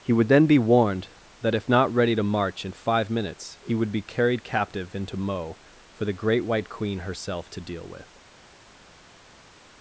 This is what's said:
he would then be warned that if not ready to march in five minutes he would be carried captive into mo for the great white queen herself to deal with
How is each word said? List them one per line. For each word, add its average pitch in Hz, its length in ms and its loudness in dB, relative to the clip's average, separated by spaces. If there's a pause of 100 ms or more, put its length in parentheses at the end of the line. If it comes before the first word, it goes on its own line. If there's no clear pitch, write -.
he 120 100 2
would 113 160 4
then 147 180 8
be 147 100 6
warned 110 520 4 (320)
that 113 120 0
if 110 160 -4
not 123 240 4
ready 117 220 4
to 107 80 0
march 101 420 -2
in 92 80 -8
five 113 380 -2
minutes 107 500 -6
he 117 140 -4
would 110 160 -2
be 104 100 -2
carried 120 420 -2
captive 98 520 -6
into 98 200 -8
mo 95 440 -6 (320)
for - 140 -8
the 101 80 -4
great 110 300 0
white 110 260 -4
queen 101 300 -6
herself 87 520 -8
to 90 100 -12
deal 87 260 -10
with 87 300 -18 (1600)